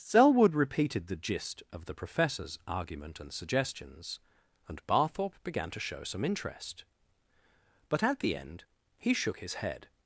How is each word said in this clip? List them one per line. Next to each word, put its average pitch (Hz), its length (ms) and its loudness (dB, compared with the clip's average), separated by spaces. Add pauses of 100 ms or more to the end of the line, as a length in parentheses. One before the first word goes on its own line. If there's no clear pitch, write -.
Selwood 240 520 8
repeated 143 520 0
the 92 80 -4
gist - 560 -6
of 82 140 -12
the - 80 -10
Professor's - 760 -4
argument 80 540 -8
and 73 120 -12
suggestions, 82 880 -4 (480)
and 78 200 -12
Barthorpe 127 560 2
began 82 260 -4
to - 100 -10
show - 240 -8
some 98 200 -6
interest. - 600 -6 (1040)
But 151 120 0
at 262 180 2
the 90 160 0
end 73 300 -10 (340)
he - 160 0
shook - 260 -2
his - 160 -10
head. 85 320 -6 (180)